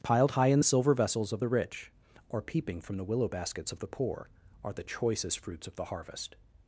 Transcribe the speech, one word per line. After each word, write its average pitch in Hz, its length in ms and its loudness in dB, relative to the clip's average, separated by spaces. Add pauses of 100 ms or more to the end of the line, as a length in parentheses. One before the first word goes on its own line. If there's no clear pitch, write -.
Piled 127 280 6
high 131 160 4
in 139 140 6
the 147 60 6
silver 135 320 6
vessels 110 380 2
of 104 80 -4
the 120 100 0
rich, 113 440 -2 (380)
or 110 120 -4
peeping 90 400 -4
from 98 160 -6
the 95 60 -4
willow 110 240 0
baskets - 440 -6
of - 80 -12
the 104 80 -8
poor, - 400 -4 (360)
are 101 80 -6
the 90 120 -10
choicest - 560 -2
fruits - 280 -10
of - 80 -14
the 85 100 -6
harvest. - 500 -10 (320)